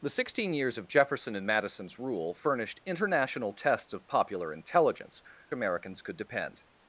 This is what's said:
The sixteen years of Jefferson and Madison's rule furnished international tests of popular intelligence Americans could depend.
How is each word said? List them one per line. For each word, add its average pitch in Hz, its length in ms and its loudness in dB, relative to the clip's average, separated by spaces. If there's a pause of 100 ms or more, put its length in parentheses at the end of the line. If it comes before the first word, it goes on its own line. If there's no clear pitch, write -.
The 143 60 -2
sixteen 214 460 0
years 131 240 0
of 92 80 -10
Jefferson 139 480 4
and 98 100 -4
Madison's 101 540 0
rule 98 340 -2
furnished 120 540 -2
international 160 640 0
tests - 400 2
of 98 140 -10
popular 95 440 0
intelligence 117 720 0 (320)
Americans 95 480 -2
could 92 160 -8
depend. 92 460 -6 (260)